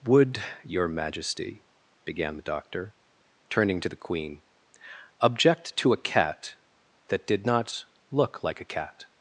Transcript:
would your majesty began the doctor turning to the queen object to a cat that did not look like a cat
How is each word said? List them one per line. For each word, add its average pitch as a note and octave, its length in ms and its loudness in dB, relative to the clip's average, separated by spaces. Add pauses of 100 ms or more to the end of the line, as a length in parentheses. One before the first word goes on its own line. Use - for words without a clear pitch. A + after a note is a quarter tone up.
would B2+ 380 6 (220)
your F2+ 240 -2
majesty D#2+ 760 -6 (420)
began D#2 320 -6
the D2+ 80 -12
doctor F2+ 500 -8 (560)
turning G2 320 2
to F2+ 80 -4
the - 60 -8
queen D#2 480 -6 (800)
object A#2+ 560 2
to C3 140 4
a G#2+ 60 4
cat - 580 0 (520)
that - 180 -2
did G2+ 220 0
not A#2+ 380 -2 (260)
look C3+ 320 0
like - 180 -4
a - 40 -12
cat - 420 -8 (140)